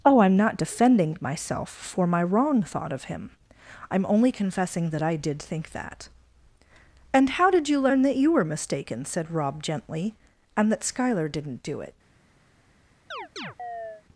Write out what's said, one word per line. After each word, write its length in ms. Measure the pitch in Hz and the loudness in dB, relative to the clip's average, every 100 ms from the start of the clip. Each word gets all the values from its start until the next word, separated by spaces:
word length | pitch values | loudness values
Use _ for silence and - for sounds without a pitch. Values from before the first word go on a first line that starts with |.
Oh, 180 | 277 269 | 6 6
I'm 140 | 190 | 6
not 220 | 190 220 - | 6 2 0
defending 600 | 160 - 247 240 156 156 | -6 2 4 6 2 -2
myself 480 | 127 143 - 135 - | -6 -6 -6 -6 -6
for 380 | - - - 175 | -12 -8 -2 0
my 160 | 175 | 2
wrong 400 | 175 208 294 262 | 2 2 2 0
thought 280 | 160 - 156 | 0 -6 -6
of 120 | 131 | -8
him; 260 | - 80 - _ _ - - - - | -8 -12 -12 _ _ -20 -20 -20 -4
I'm 120 | 190 190 | -4 2
only 240 | 208 254 | 2 2
confessing 580 | - 196 190 180 180 170 | 0 -4 -2 -4 -2 -4
that 140 | 156 | -2
I 120 | 156 | -2
did 240 | 160 151 147 | -2 -4 -6
think 340 | - 160 160 | -8 -10 -10
that." 360 | - 78 - - _ _ _ _ _ _ - _ _ - | -12 -14 -16 -20 _ _ _ _ _ _ -20 _ _ 0
"And 160 | 269 269 | 2 2
how 220 | - 370 | 4 4
did 180 | 370 294 | 4 2
you 100 | 285 | 2
learn 220 | 269 269 | 4 4
that 140 | 269 | 2
you 160 | 254 294 | 4 4
were 120 | 330 | 4
mistaken," 640 | 160 151 - 139 - 113 | 2 -4 -4 -6 -4 -8
said 240 | 135 180 160 | -6 -6 -4
Rob 320 | 165 143 151 | -2 -2 -4
gently, 540 | - 151 - 160 202 - _ _ _ 214 | -6 -6 -6 -6 -6 -8 _ _ _ 0
"and 140 | 214 | 2
that 120 | 220 | 0
Schuyler 460 | - - 254 208 156 | -4 -2 0 0 -2
didn't 320 | 151 143 120 | -4 -8 -10
do 200 | - 123 | -8 -8
it?" 120 | 71 _ _ _ _ _ _ _ _ _ _ _ _ 523 - 381 247 - 240 233 381 640 _ | -10 _ _ _ _ _ _ _ _ _ _ _ _ -14 -12 -12 -12 -10 -10 -10 -12 -14 _